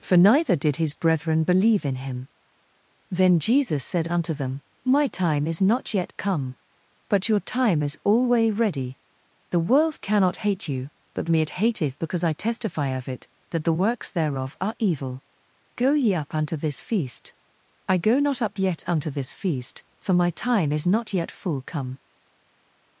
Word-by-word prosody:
For 180 - +3
neither 215 - +6
did 150 -1 +1
his 160 -1 -1
brethren 160 0 +1
believe 190 +3 +3
in 135 -2 -1
him. 130 -1 -6 0.8
Then 180 -1 +4
Jesus 205 - +2
said 170 -2 -1
unto 170 -1 -1
them, 135 -2 -5 0.2
My 280 +3 +4
time 155 - 0
is 165 +2 -3
not 225 +5 +2
yet 185 -4 -2
come: 145 -10 -2 0.5
but 200 0 +2
your 215 -2 +2
time 225 -12 +1
is 145 0 -3
alway 230 +1 +4
ready. 170 - -1 0.5
The 175 - +3
world 285 - +3
cannot 200 0 +1
hate 195 -5 0
you; 135 +1 -4 0.2
but - - -4
me 165 -1 +4
it 155 - 0
hateth, 180 - 0
because 170 +1 -2
I 165 -2 +2
testify 210 - -2
of 130 0 -4
it, 130 - -7 0.2
that 165 -2 -3
the 165 - +3
works 200 +9 0
thereof 140 -6 -2
are 215 +4 -2
evil. 135 - -2 0.5
Go 260 +4 +3
ye 255 -9 +3
up 155 -4 -4
unto 155 +1 -1
this 150 -2 -3
feast: 165 - -4 0.5
I 185 - +4
go 220 +9 +3
not 285 -3 0
up 210 -3 -2
yet 185 -3 0
unto 160 -3 0
this 135 -2 -5
feast; 140 - -4
for 190 - -1
my 175 0 +4
time 195 -6 0
is 150 +1 -1
not 215 +4 +1
yet 170 -3 -1
full 155 -8 -4
come. 130 -3 -6
175 Hz, 175 wpm, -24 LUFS, 150-210 Hz, 0.8 s, neither